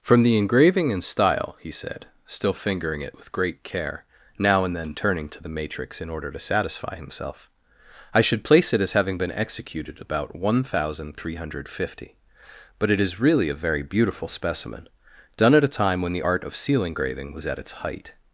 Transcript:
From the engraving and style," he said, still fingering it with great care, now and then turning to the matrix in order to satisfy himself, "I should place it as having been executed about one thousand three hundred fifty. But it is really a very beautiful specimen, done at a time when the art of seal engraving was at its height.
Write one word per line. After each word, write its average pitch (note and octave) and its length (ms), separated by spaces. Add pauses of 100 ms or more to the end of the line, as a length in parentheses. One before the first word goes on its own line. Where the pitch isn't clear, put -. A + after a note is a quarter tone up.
From A#2+ 220
the A#2 140
engraving C#3 540
and F#2 120
style," - 560
he D#2 120
said, - 340 (200)
still - 280
fingering D#2+ 480
it - 160
with - 160
great - 300
care, - 420 (320)
now G2 260
and F2 100
then D#2+ 200
turning E2+ 340
to - 160
the D#2+ 60
matrix D#2 500
in E2 80
order D#2+ 240
to D2+ 80
satisfy - 560
himself, - 540 (640)
"I A2+ 80
should A2 220
place - 280
it A2 80
as F#2+ 140
having F#2+ 240
been F2 140
executed - 680
about D2+ 340
one G#2+ 300
thousand D2+ 540
three E2 180
hundred D2 320
fifty. - 480 (640)
But G#2 100
it G2+ 120
is F#2 180
really B2 300
a D2+ 160
very D2+ 160
beautiful G2 480
specimen, - 580 (480)
done A#2+ 180
at D3 120
a - 100
time F#2+ 240
when F2 140
the F2 80
art F2+ 260
of - 140
seal C3+ 260
engraving C#2+ 500
was D#2 120
at C#2+ 140
its - 120
height. - 440 (180)